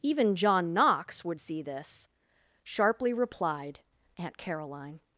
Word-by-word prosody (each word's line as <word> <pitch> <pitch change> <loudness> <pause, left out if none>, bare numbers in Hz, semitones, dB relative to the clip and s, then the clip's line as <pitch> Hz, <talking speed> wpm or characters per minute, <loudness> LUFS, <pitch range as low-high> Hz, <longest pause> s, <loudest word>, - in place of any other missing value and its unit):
Even 270 -9 +2
John 185 -3 +3
Knox - - +3
would 170 -3 -4
see 155 +1 -2
this," 140 0 -2 0.5
sharply 230 +4 +1
replied 155 - -3 0.4
Aunt 175 -2 -10
Caroline. 150 -2 -10
170 Hz, 115 wpm, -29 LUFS, 150-210 Hz, 0.5 s, John